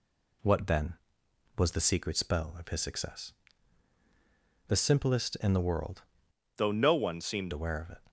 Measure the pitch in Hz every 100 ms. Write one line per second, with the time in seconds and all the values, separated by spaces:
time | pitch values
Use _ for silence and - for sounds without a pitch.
0 | _ _ _ _ 104 101 - 78 80 85
1 | _ _ _ _ _ - 87 - - 90
2 | - - - 85 80 85 82 82 - -
3 | - - - _ _ _ _ _ _ _
4 | _ _ _ _ _ _ - 101 - 143
5 | 135 123 - - 104 95 90 82 78 -
6 | _ _ _ _ _ - 104 104 139 165
7 | 98 85 - 104 92 76 82 78 82 -
8 | -